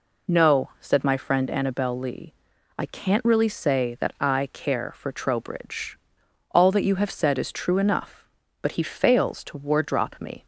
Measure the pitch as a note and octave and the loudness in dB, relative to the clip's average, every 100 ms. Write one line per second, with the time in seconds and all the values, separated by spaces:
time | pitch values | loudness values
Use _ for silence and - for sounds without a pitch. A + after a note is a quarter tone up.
0 | _ _ - E3+ D#3+ C#3 C3 _ - C#3+ | _ _ 0 4 6 4 0 _ 0 2
1 | C#3 C3+ - C3+ C3 - C3+ C3 B2+ B2 | 2 -2 0 -2 0 -2 -2 -2 -4 -4
2 | B2+ - D3+ _ _ _ _ - D3 - | -6 -8 -14 _ _ _ _ -10 -10 -6
3 | - G3+ A#3 A3+ A3 - D3+ C3+ B2 A#2+ | -2 0 2 2 2 0 0 0 -2 -4
4 | - - C#3+ C3+ C#3 - - B2 G#2 - | -6 -2 -2 0 -4 -6 -4 -4 -6 -8
5 | C3+ - - A#2+ - - - - - - | -10 -4 -2 -2 -4 -10 -10 -12 -12 -16
6 | _ _ _ _ _ - F#3 G3 F#3+ F#3 | _ _ _ _ _ 4 4 4 0 0
7 | G3+ - D3+ C3+ C#3 - - F#3 G3+ F#3 | -2 0 0 0 -4 -4 0 2 2 0
8 | - - _ _ _ _ D3 - D#3 - | -4 -20 _ _ _ _ -4 -4 -6 0
9 | - B3 B2 - - D3 C#3+ D3+ D3+ B2 | 4 4 2 -4 -12 -12 0 0 0 -2
10 | G2+ - F2 - | -2 -6 -12 -12